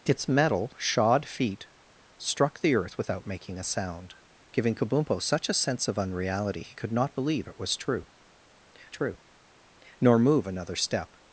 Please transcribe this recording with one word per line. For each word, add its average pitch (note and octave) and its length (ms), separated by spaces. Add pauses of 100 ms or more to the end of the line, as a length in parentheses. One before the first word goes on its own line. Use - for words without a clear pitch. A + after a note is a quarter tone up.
Its - 220
metal C3+ 500
shod B2 500
feet G#2 400 (500)
struck - 420
the D3+ 160
earth F#2+ 220
without F#2+ 300
making F#2 320
a F#2 40
sound, F2+ 520 (360)
giving A2+ 220
Kabumpo A#2+ 480
such - 260
a G3+ 60
sense - 340
of G#2+ 120
unreality F#2+ 640
he - 120
could - 160
not B2 240
believe C3+ 340
it - 120
was - 160
true G#2+ 340 (800)
true, - 320 (800)
nor A#2+ 180
move B2 300
another F2+ 280
step. - 400 (160)